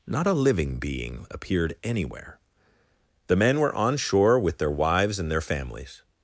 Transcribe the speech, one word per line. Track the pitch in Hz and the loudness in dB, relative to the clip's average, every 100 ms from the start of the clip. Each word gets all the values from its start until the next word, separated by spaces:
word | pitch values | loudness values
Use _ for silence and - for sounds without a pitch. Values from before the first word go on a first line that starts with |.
| - | -4
Not | 135 | -2
a | 180 | 0
living | 165 135 98 71 64 | 2 2 2 -2 -4
being | 71 65 58 60 92 | -4 -6 -8 -12 -14
appeared | - - 92 82 - | -16 -2 0 0 -4
anywhere. | 113 117 71 - - - _ _ _ _ _ _ _ _ - | -6 -4 -4 -10 -16 -20 _ _ _ _ _ _ _ _ 0
The | 92 | 4
men | 113 143 | 4 4
were | 151 - | 0 0
on | 110 143 | 0 0
shore | - 98 104 123 | 0 4 6 6
with | 87 - | 2 0
their | 76 | -2
wives | 73 80 87 104 98 | 0 0 2 0 -2
and | 78 | -2
their | 80 | -4
families. | - 76 64 57 65 - _ _ | -2 -6 -6 -12 -14 -20 _ _